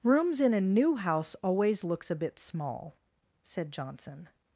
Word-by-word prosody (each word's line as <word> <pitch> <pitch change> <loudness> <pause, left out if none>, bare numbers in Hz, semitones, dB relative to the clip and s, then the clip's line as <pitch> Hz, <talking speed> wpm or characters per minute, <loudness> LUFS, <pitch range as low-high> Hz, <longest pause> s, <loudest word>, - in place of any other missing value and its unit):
"Rooms 290 +5 +4
in 255 -4 +5
a 205 - +2
new 230 +12 +4
house 160 - -1
always 200 +2 +2
looks 170 0 -4
a 175 - -1
bit 160 0 -6
small," 150 -4 -7 0.5
said 165 -4 -7
Johnson. 145 +3 -11
185 Hz, 160 wpm, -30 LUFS, 160-230 Hz, 0.5 s, in